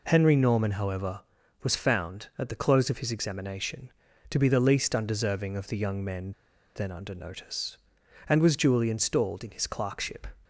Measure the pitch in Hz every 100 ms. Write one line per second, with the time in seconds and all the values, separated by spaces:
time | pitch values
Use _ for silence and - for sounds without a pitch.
0 | - 165 160 143 127 117 110 98 101 95
1 | 95 95 _ _ _ _ 131 - - 107
2 | 85 98 - - 127 - - 135 127 123
3 | 117 113 - 95 98 95 - - 131 _
4 | _ _ - 143 135 127 127 139 - 113
5 | 110 107 110 98 98 98 95 107 101 98
6 | 98 92 95 - _ _ _ - 98 90
7 | 98 90 85 95 - - - - _ _
8 | _ - - 151 165 139 143 123 113 110
9 | - 147 101 92 107 - - - 101 -
10 | - - - -